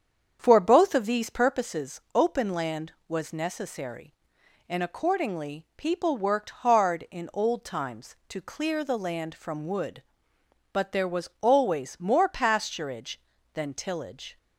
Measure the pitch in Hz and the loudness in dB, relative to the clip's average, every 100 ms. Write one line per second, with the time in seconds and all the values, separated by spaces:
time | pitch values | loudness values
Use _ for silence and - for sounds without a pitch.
0 | _ _ _ _ - 220 180 262 392 269 | _ _ _ _ 8 8 10 8 8 2
1 | 208 240 220 - 247 262 233 165 135 - | 0 -2 -2 2 2 2 -6 -8 -8 -14
2 | _ 233 339 285 208 170 165 156 160 _ | _ 2 2 0 -2 -2 -4 -4 -10 _
3 | _ 160 156 160 170 - 190 - 131 117 | _ -6 -4 -6 -6 -6 -10 -8 -10 -10
4 | - _ _ _ _ _ _ 180 175 - | -18 _ _ _ _ _ _ -6 -6 -2
5 | 330 392 262 170 147 151 _ - 311 349 | -2 0 -2 -4 -8 -10 _ -8 -4 -2
6 | 339 254 196 208 - - 247 226 185 170 | -2 0 0 -2 -4 -4 4 4 4 -2
7 | - 180 170 196 220 240 - 170 135 113 | -8 -12 -8 -2 -2 -2 -6 -6 -6 -8
8 | - - _ 196 - - 311 311 277 233 | -18 -20 _ -12 -12 -6 -4 -4 -4 -4
9 | 180 170 160 151 - 151 151 196 139 92 | -4 -4 -6 -10 -10 -8 -6 -4 -6 -8
10 | _ _ _ _ _ _ _ 196 190 196 | _ _ _ _ _ _ _ -4 -2 -2
11 | 185 175 170 _ 220 277 240 151 127 - | -2 -4 -6 _ 4 4 4 -2 -6 -8
12 | 175 277 381 - 240 214 - - 143 117 | 0 2 2 2 0 2 -2 -8 -8 -8
13 | 135 - _ _ _ - 147 135 - 170 | -12 -16 _ _ _ -8 -8 -8 -6 -6
14 | 104 120 - - _ | -8 -14 -18 -20 _